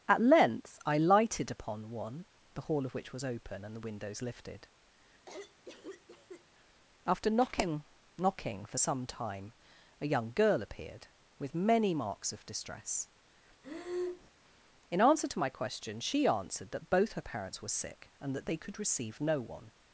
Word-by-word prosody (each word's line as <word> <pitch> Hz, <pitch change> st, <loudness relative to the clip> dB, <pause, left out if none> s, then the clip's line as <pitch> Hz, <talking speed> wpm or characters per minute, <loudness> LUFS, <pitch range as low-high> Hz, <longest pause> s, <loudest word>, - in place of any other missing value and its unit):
At 200 Hz, 0 st, +7 dB
length 280 Hz, 0 st, +7 dB
I 150 Hz, 0 st, +3 dB
lighted 190 Hz, -, +5 dB
upon 110 Hz, +1 st, -9 dB
one, 120 Hz, -, -9 dB, 0.3 s
the 140 Hz, -, -8 dB
hall 145 Hz, -2 st, -1 dB
of 125 Hz, -, -9 dB
which -, -, -8 dB
was 130 Hz, +1 st, -7 dB
open 115 Hz, -6 st, -7 dB
and 105 Hz, +2 st, -12 dB
the 115 Hz, 0 st, -10 dB
windows 105 Hz, +1 st, -8 dB
lifted. 120 Hz, -1 st, -10 dB, 2.4 s
After 215 Hz, -, +2 dB
knocking 210 Hz, -10 st, +1 dB, 0.4 s
knocking 175 Hz, -, -1 dB
for 130 Hz, +3 st, -1 dB
some 130 Hz, -4 st, +3 dB
time, 100 Hz, -3 st, -8 dB, 0.5 s
a 145 Hz, -, -3 dB
young 120 Hz, -7 st, 0 dB
girl 205 Hz, -, +4 dB
appeared, -, -, -13 dB, 0.3 s
with 140 Hz, 0 st, -8 dB
many 205 Hz, +2 st, +4 dB
marks 150 Hz, -, -3 dB
of -, -, -15 dB
distress. -, -, -4 dB, 1.8 s
In 175 Hz, -, 0 dB
answer 300 Hz, +7 st, +7 dB
to -, -, -5 dB
my -, -, +1 dB
question, -, -, -7 dB
she 285 Hz, +1 st, +2 dB
answered -, -, -1 dB
that 160 Hz, -, -8 dB
both 195 Hz, +4 st, +4 dB
her 165 Hz, -, -6 dB
parents 95 Hz, -, -8 dB
were -, -, -12 dB
sick, -, -, -3 dB
and 135 Hz, -1 st, -5 dB
that -, -, -7 dB
they 165 Hz, -, -1 dB
could 205 Hz, +6 st, -12 dB
receive 130 Hz, -, -1 dB
no 150 Hz, -3 st, +1 dB
one. 115 Hz, -, -14 dB
150 Hz, 155 wpm, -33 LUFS, -, 2.4 s, At